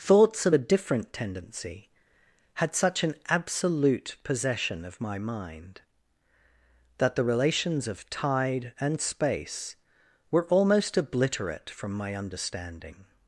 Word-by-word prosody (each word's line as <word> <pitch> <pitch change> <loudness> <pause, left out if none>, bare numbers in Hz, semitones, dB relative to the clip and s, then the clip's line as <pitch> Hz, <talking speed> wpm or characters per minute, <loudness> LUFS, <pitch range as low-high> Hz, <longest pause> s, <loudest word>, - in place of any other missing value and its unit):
Thoughts 210 +1 +7
of 170 - +7
a 155 - +8
different 135 - +1
tendency 95 -6 -9 0.6
had 165 -2 0
such 185 0 +2
an 160 -3 0
absolute 165 -5 +1
possession 120 - -1
of 90 +7 -14
my 105 -4 -5
mind, 95 -5 -9 1.2
that 130 - +2
the 130 - +3
relations 140 +2 +1
of 100 - -9
tide 130 -3 -1
and 145 +2 -1
space - - -2 0.6
were 170 +2 +3
almost 200 +3 +4
obliterate 135 -5 -1
from 100 -1 -8
my 100 0 -5
understanding. 90 -1 -8
130 Hz, 120 wpm, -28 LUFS, 100-165 Hz, 1.2 s, a